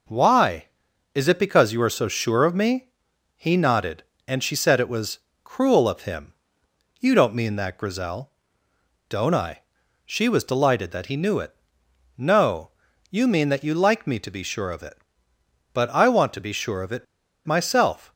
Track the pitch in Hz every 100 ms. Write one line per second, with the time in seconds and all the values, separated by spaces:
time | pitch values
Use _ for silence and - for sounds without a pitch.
0 | _ 113 170 254 143 80 - _ _ _
1 | _ 139 135 175 190 180 117 117 113 -
2 | 107 - - 113 156 180 220 254 _ _
3 | _ _ _ _ 160 180 147 113 92 78
4 | _ _ - 131 - 147 - 127 120 117
5 | 104 - _ _ - - 262 208 113 87
6 | - 80 76 _ _ _ _ _ _ _
7 | 254 233 120 117 113 101 95 - 104 92
8 | 87 95 139 _ _ _ _ _ _ _
9 | _ 101 127 160 85 - _ _ _ _
10 | - - 233 175 - 131 139 120 90 87
11 | - 139 190 156 78 _ _ _ _ _
12 | _ - 139 214 143 85 80 _ _ _
13 | _ 190 254 175 147 139 151 160 196 226
14 | - 113 - 95 90 - 95 85 82 -
15 | _ _ _ _ _ _ _ 123 120 147
16 | 233 226 135 - 101 101 - 95 92 120
17 | _ _ _ _ 156 160 - 254 165 -
18 | -